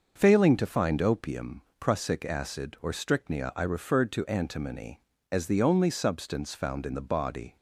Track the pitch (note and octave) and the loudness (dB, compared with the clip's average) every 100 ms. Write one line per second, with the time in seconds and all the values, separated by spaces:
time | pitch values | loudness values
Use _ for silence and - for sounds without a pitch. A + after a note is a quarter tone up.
0 | _ - G3+ G#3 F#3 B2 A2+ - E2 D2+ | _ 4 6 8 8 6 2 0 0 2
1 | F#2+ A2+ - B1+ A#1+ C2+ _ _ - G#2 | 2 2 -2 -8 -8 -12 _ _ -2 -2
2 | - E2 - D2+ C#2 - C#2 - D#2+ - | -2 -4 -4 -6 -6 -8 -10 -8 -8 -6
3 | - C#3+ - D2+ C2 - F2+ E2+ - C3+ | -2 -2 -2 -4 -4 -4 -4 -4 0 0
4 | A#2+ - - G#2 E2 D#2 C#2 B1 A1+ - | 2 -2 -4 -2 -2 -4 -8 -8 -12 -16
5 | _ _ _ F#2+ E2 G2+ B2+ F#3 F3+ - | _ _ _ -4 0 2 4 4 2 0
6 | A2+ E2 - D2 D2+ - C#2+ C#2 C#2 C2 | -2 -4 -6 -6 -6 -6 -6 -4 -6 -6
7 | C2+ E2+ C2+ B1 A#1 _ | -2 -2 -2 -8 -14 _